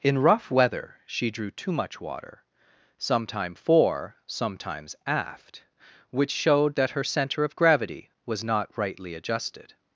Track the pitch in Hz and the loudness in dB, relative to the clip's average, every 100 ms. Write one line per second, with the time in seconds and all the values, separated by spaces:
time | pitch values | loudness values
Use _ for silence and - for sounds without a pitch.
0 | 139 139 143 226 - 131 123 82 - _ | 2 4 4 4 2 4 4 2 -10 _
1 | - - 120 107 104 - - 160 95 - | -10 -4 -4 -4 -8 -8 -6 -4 -4 -8
2 | 80 69 - - _ _ _ _ _ _ | -8 -8 -12 -20 _ _ _ _ _ _
3 | - 120 113 107 87 85 - 165 107 71 | -2 -2 -2 -6 -6 -6 4 6 6 0
4 | 87 _ - - 113 95 98 76 76 - | -8 _ -14 -6 -6 -6 -10 -10 -12 -12
5 | - 147 90 - _ - _ _ - - | -6 -4 -6 -14 _ -20 _ _ -20 -20
6 | _ 123 139 - 165 147 147 143 131 143 | _ -2 0 2 4 4 4 0 -2 -2
7 | 135 156 139 - 147 - 165 147 104 76 | -2 -2 -2 -2 -4 2 4 4 0 -8
8 | _ _ - 104 113 110 98 - 101 92 | _ _ -8 -6 0 -2 -2 -4 -4 -4
9 | 92 82 - 113 - - - _ _ | -10 -10 -4 -4 -6 -12 -20 _ _